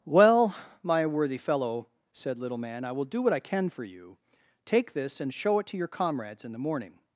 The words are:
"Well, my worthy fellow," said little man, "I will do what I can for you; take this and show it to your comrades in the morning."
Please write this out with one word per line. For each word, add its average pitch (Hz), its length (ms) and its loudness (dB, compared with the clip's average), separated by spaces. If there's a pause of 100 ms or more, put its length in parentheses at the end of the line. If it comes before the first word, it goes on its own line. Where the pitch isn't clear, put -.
"Well, 208 500 6 (260)
my 165 240 2
worthy 151 320 0
fellow," 120 500 -2 (240)
said 127 280 -6
little 123 180 -6
man, 117 260 -6
"I 127 80 -6
will 135 140 -4
do 220 160 -4
what 240 120 4
I 139 60 0
can 190 300 -2
for - 140 -8
you; 92 340 -14 (480)
take 233 280 2
this 139 280 -6
and 135 100 -2
show 208 280 0
it 196 80 -4
to 208 100 -8
your 175 100 -4
comrades 123 560 -4
in 117 100 -12
the 110 40 -10
morning." 131 440 -6 (140)